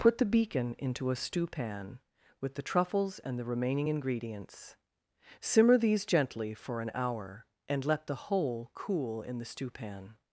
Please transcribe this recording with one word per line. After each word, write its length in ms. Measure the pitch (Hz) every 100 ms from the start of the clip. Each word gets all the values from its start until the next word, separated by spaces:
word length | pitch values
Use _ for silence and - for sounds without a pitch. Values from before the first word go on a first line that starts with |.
Put 160 | 226 233
the 80 |
beacon 500 | 208 226 220 135 120 117
into 320 | 131 123 127
a 40 |
stewpan, 840 | 127 - 175 170 - 117 101 98 123 _ _ _ _
with 160 | 135
the 80 | 135
truffles 560 | - 180 180 202 196 -
and 180 | 139 123
the 80 |
remaining 440 | 120 120 123 139 151
ingredients; 880 | 151 131 120 113 104 98 - - - _ _ _ _ - -
simmer 360 | - 220 233 247
these 280 | 220 214
gently 500 | - 165 131 113 107
for 260 | 110 - 117
an 80 | 113
hour, 520 | 123 123 117 95 104 - _ _
and 180 | 143
let 220 | 135 156 -
the 80 | 139 -
whole 400 | 196 143 117 117
cool 480 | - - 185 123 110
in 160 | 101 120
the 60 |
stewpan. 680 | 117 - 131 - 107 98 98 113 _